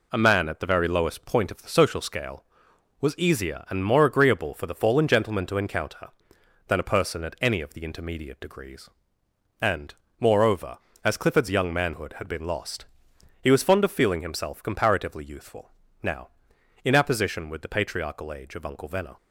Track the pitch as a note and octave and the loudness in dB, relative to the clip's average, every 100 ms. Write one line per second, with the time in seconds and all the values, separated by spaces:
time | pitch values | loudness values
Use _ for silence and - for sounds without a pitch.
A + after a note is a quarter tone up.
0 | _ A#2 A2 G2 D#2 D#2 F2+ F2+ E2+ F2 | _ 2 4 4 2 -4 2 2 4 2
1 | D#2+ - - B2 F#2 - - - D#3+ F2+ | 0 -4 -2 0 0 -8 -2 2 2 2
2 | - E2 C2+ C#2 _ _ _ _ _ _ | -8 -8 -10 -14 _ _ _ _ _ _
3 | D3 - F3 C3+ F2 C#2+ - F#2+ G2 C3 | -4 0 0 2 -2 -6 -6 -4 2 4
4 | D3 C3+ C#3 G2+ D2 - F2 - A2 C3+ | 4 4 4 2 -4 -8 -10 0 2 2
5 | D#3 A#2 G#2+ G#2 F2+ G2 G2+ F#2 D2+ - | 4 2 2 -4 -2 -4 -2 -4 -6 -12
6 | - _ _ _ _ _ - F#2+ - G#2 | -20 _ _ _ _ _ -2 -2 2 0
7 | F2 E2+ E2 - B2 G2 D2 - D#2+ - | 0 -6 -8 -2 0 0 -4 -10 -10 -8
8 | E2 E2 C#2+ - C#2 - C2+ C2 - _ | -8 -8 -10 -14 -16 -14 -16 -18 -20 _
9 | _ _ _ _ _ _ A2 D#2+ D2 - | _ _ _ _ _ _ -2 -2 -8 -20
10 | _ _ A#2 G#2 A2 F#2 C#2 A#1+ _ _ | _ _ 4 6 4 2 -6 -16 _ _
11 | A2 - F3+ D#3+ A2 G2 F2+ E2+ F2 D2 | -2 0 2 2 2 0 0 0 -2 -4
12 | D2 - - E2 E2 D2+ - - - _ | -12 -12 -10 -6 -4 -6 -6 -14 -16 _
13 | _ _ - _ C3 C3+ - G3 G3+ - | _ _ -20 _ 4 4 6 6 4 2
14 | A2+ E2+ E2+ D2+ D#2 - - G#2+ A#2 F#2+ | 2 2 -4 -6 -8 -6 -8 2 4 4
15 | E2+ D#2+ D2 C#2 - - - _ _ _ | 0 -8 -14 -14 -16 -20 -20 _ _ _
16 | G2+ C#2 B1 _ _ _ _ _ C3 C#3 | -6 -6 -12 _ _ _ _ _ 2 2
17 | C#3+ A#2 F#2+ - D#2 D#2 - G#2+ G2+ F#2 | 4 0 -2 -4 -10 -12 -6 -4 -4 -4
18 | D2+ - D2+ C#2+ C2 F2 D2+ C#2+ - F#2 | -8 -8 -12 -12 -12 -12 -10 -10 -8 -8
19 | D#2 C2 _ | -8 -16 _